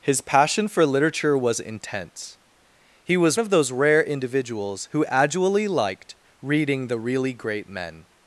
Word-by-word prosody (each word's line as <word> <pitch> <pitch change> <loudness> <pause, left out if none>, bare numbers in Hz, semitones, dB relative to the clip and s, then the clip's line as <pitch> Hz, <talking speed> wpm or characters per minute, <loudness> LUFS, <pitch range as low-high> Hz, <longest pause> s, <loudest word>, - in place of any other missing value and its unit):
His 140 -2 +1
passion 155 +11 +3
for 185 -5 +2
literature 150 0 +2
was 120 -3 0
intense. 110 -2 -11 0.6
He 180 - +1
was 170 0 +3
of 225 -3 -2
those 150 -8 +3
rare 150 +5 +4
individuals 120 -8 -5
who 155 0 0
adually 185 +10 +2
liked 95 - -3 0.3
reading 140 -2 -1
the 120 -1 -4
really 130 +3 -2
great 105 -3 -7
men. 85 -4 -12
135 Hz, 145 wpm, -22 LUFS, 120-155 Hz, 0.6 s, rare